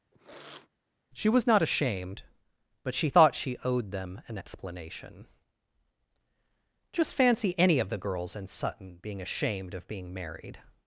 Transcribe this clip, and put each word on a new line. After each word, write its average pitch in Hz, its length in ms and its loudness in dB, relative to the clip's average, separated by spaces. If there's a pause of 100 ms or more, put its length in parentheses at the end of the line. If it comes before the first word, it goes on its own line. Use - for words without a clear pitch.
(1120)
She - 140 0
was 233 180 4
not 220 160 4
ashamed, 98 600 -2 (640)
but 127 100 -4
she 151 160 0
thought 156 260 8
she 127 300 -4
owed 127 260 0
them 95 380 -8
an 104 100 -8
explanation. 90 880 -10 (1700)
Just - 220 2
fancy 240 440 4
any 170 220 6
of 104 100 0
the 107 80 -2
girls 90 380 -2
in 95 120 -6
Sutton 95 540 -2
being 101 200 -8
ashamed 95 520 -4
of 90 140 -8
being 90 240 -8
married!' 90 480 -10 (280)